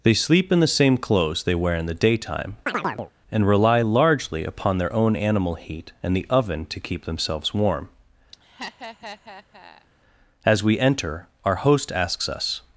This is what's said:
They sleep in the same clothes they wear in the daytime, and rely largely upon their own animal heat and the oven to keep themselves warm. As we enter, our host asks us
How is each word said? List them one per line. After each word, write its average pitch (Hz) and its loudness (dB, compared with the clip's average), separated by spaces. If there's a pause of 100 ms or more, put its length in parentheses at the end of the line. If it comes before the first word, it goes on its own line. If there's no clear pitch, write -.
They 113 6
sleep 185 2
in 175 4
the 160 4
same 135 4
clothes 87 0
they 90 0
wear 85 0
in 82 -4
the 82 -6
daytime, 107 -2 (760)
and 107 2
rely 110 4
largely 117 2
upon 92 -2
their 87 -2
own 110 2
animal 95 0
heat - -12 (100)
and 92 0
the 92 -2
oven 101 0
to - -12
keep - -8
themselves 78 -6
warm. 95 -2 (2500)
As 107 2
we 107 2
enter, 110 -2 (160)
our 104 0
host 139 2
asks - -4
us - -8 (140)